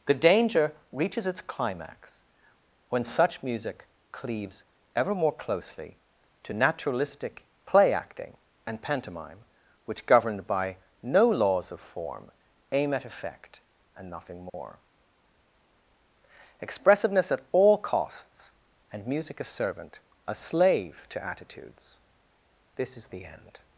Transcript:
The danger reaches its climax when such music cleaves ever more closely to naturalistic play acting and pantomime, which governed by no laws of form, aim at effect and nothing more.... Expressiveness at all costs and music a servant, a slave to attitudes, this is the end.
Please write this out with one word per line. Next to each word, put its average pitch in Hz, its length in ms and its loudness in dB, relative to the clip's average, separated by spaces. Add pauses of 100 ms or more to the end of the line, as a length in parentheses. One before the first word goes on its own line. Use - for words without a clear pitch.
The 143 80 4
danger 165 580 4 (180)
reaches 165 360 -2
its 185 140 -6
climax - 800 -8 (680)
when 123 140 0
such - 400 2
music 117 440 -8 (240)
cleaves 104 520 -8 (320)
ever 147 180 0
more 165 220 0
closely 85 640 -8 (460)
to - 100 -8
naturalistic 131 920 -2 (220)
play 185 260 6
acting - 440 -6 (280)
and 113 160 -8
pantomime, 87 580 -8 (480)
which - 200 -10
governed 107 400 4
by 95 300 -2 (260)
no 185 260 4
laws 101 440 2
of 85 80 -14
form, 67 500 -12 (400)
aim 143 220 0
at 127 120 -4
effect - 560 -14 (360)
and 92 120 -14
nothing 87 340 -14
more.... 80 360 -14 (1800)
Expressiveness 196 680 4
at - 200 -2
all 202 260 8
costs - 760 -6 (400)
and 104 160 -10
music 147 320 -6
a - 60 -6
servant, 82 560 -4 (260)
a 107 80 -4
slave 160 720 2
to - 160 -8
attitudes, - 760 -14 (760)
this 127 220 -6
is 113 100 -16
the 92 180 -14
end. 78 360 -20 (160)